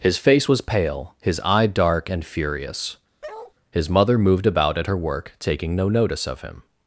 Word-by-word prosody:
His 90 -1 +2
face 140 +7 +4
was 135 -4 +3
pale, - - -3
his - - -2
eye 105 +3 +4
dark 85 -5 +1
and 90 -4 -5
furious. 75 -3 -5 0.7
His 85 -2 -3
mother 100 +6 +4
moved 95 -3 +3
about 75 +2 +2
at 85 - -3
her 95 - 0
work, 85 -3 -6
taking 80 +4 -3
no 95 +1 0
notice 115 -1 0
of - - -8
him. - - -15
95 Hz, 185 wpm, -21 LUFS, 85-105 Hz, 0.7 s, face